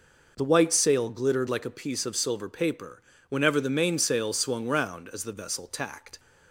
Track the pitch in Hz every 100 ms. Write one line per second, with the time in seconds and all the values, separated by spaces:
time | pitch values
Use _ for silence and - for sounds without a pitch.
0 | _ _ _ - 135 165 165 - 156 135
1 | 117 113 131 127 123 120 123 - 147 120
2 | 123 107 135 113 101 - 170 - 82 64
3 | _ _ _ 135 151 147 135 139 175 165
4 | - 123 110 104 - 117 117 151 113 85
5 | 90 104 113 101 90 - 87 - 120 71
6 | - - _ _ _